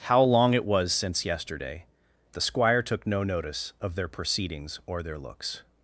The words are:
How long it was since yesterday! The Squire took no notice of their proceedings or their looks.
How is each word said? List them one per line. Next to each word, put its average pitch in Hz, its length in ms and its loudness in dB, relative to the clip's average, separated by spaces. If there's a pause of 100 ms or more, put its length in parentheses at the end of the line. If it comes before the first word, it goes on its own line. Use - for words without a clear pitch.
How 127 180 6
long 123 320 6
it 120 100 0
was 95 260 2
since - 340 -2
yesterday! 78 600 -6 (460)
The - 80 -10
Squire 120 420 4
took 120 240 -4
no 101 200 0
notice 82 560 -4
of 92 140 -6
their 90 120 -4
proceedings 82 760 -6
or 87 180 -6
their 78 160 -8
looks. - 440 -12 (200)